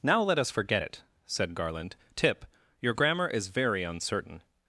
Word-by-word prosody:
Now 220 +1 +5
let 185 -6 +3
us 125 - +2
forget - - +1
it,' - - -9 0.2
said 85 - -2
Garland,' 80 +1 -6 0.2
Tip, - - +2 0.4
your 120 -1 +2
grammar 160 +8 +3
is 105 -4 -2
very 100 -2 +1
uncertain. 85 -1 -4
115 Hz, 165 wpm, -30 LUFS, -, 0.4 s, Now